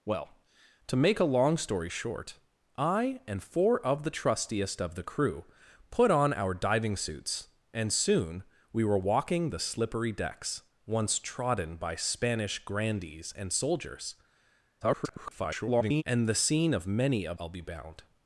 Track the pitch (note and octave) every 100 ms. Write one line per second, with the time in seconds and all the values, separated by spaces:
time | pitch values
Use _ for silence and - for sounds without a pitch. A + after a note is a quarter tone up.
0 | - F#2+ - - _ _ - _ - B2+
1 | E3 G#3+ E3+ B2+ C#3 D#3+ - G2 E2+ -
2 | A#2+ F2+ - - _ _ _ - D#3 G3+
3 | B3+ B3+ - G2 - E3 G3+ A#3+ B2+ C#3+
4 | D3+ - C#3 A2 - G#2 F#2+ - F2 E2+
5 | - - C3+ D2 - - - - - -
6 | A#3+ D#3 C#3+ B2+ F#2+ F2+ G2+ A2+ A2 G2
7 | - D2 - - - _ _ A#2 A2 -
8 | - G3+ E2+ F2 - _ _ A2+ G#2+ G2+
9 | F#2+ A#2 - E3+ E3 - - - A2+ A2+
10 | A#2 G2+ E2 - - - _ _ - A2
11 | G#2+ - - - B2 A2 D#2+ E2 E2+ E2
12 | - - A#2+ A#2 G2+ - - G2+ A2 G#2
13 | E2 D#2 - - F#2+ - C3 E3 - -
14 | - - _ _ _ _ _ _ A2+ -
15 | - - - - F2+ D2+ A2 A#2+ A2 D3+
16 | - A#2+ A2+ G#2+ - D#3 E3 G#2+ F#2 G#2+
17 | C3+ A#2+ E2 F2 E2+ F2+ E2 E2 D#2+ E2
18 | - _